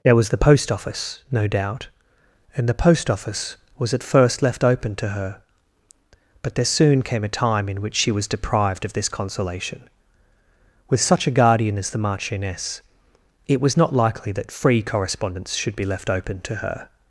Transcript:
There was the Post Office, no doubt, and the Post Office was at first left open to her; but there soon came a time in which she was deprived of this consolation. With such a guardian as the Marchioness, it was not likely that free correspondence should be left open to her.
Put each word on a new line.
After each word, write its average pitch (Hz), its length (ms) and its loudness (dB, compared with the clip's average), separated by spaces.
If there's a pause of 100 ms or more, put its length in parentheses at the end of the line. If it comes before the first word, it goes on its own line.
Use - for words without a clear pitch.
There 123 120 8
was 117 140 4
the 120 80 0
Post 147 340 6
Office, - 580 -8
no 107 160 0
doubt, 101 440 -4 (680)
and 120 100 0
the 120 60 0
Post - 340 4
Office - 500 -6 (200)
was 120 160 -2
at 120 80 -2
first 127 400 4
left 127 220 0
open 123 320 0
to 104 140 -6
her; 98 340 -6 (1000)
but - 140 -6
there 123 100 0
soon 143 380 4
came 113 200 -4
a 104 140 -6
time 107 320 0
in 98 140 -6
which 104 120 -8
she - 160 0
was 101 160 -2
deprived 101 560 -2
of 104 100 -8
this 104 140 -4
consolation. 92 800 -6 (1040)
With 131 120 2
such - 260 2
a 127 100 0
guardian 113 400 4
as 95 140 -6
the 117 80 -4
Marchioness, 98 840 -4 (680)
it 131 140 2
was 139 160 2
not 165 160 4
likely 113 380 0
that 101 180 -6
free 123 320 2
correspondence 95 720 -4
should - 220 -4
be 101 100 -4
left 95 240 -4
open 95 320 -4
to - 140 -8
her. - 340 -8 (220)